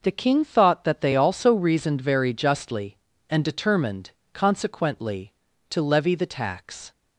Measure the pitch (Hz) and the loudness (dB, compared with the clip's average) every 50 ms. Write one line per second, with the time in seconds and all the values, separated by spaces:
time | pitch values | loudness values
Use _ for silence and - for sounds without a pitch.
0 | - 196 185 - - 254 262 294 311 - - 233 202 180 165 - _ 160 147 _ | -4 -4 -6 -2 0 0 2 2 0 2 4 4 6 6 4 2 _ -2 -2 _
1 | - 143 135 135 139 175 185 - - 247 233 202 175 170 160 156 - 160 147 131 | 0 2 2 4 2 2 0 2 2 2 2 4 2 0 0 0 0 -2 -4 -2
2 | 127 143 135 135 131 127 120 - - 143 143 - - - 123 107 101 101 _ _ | 0 0 0 0 0 -2 -2 0 0 0 0 0 -4 -8 -8 -6 -6 -8 _ _
3 | _ _ _ _ _ _ 156 151 147 160 143 - - 214 208 185 139 110 98 95 | _ _ _ _ _ _ -2 0 0 -2 -4 -2 -2 0 0 2 0 -2 -4 -8
4 | 95 - _ _ _ _ _ - 196 196 202 - - 202 - - 170 151 117 _ | -12 -16 _ _ _ _ _ 0 0 0 0 0 -4 -8 -4 -4 -4 -4 -4 _
5 | 113 110 101 95 95 107 _ _ _ _ _ _ _ _ - 180 151 143 147 151 | -6 -6 -6 -6 -10 -14 _ _ _ _ _ _ _ _ -4 -2 0 2 2 2
6 | 143 175 180 160 180 - - - 120 98 90 - _ - - - - - _ _ | 2 0 0 0 -4 -6 -4 -6 -6 -6 -6 -8 _ -18 -18 -18 -18 -20 _ _
7 | _ _ _ | _ _ _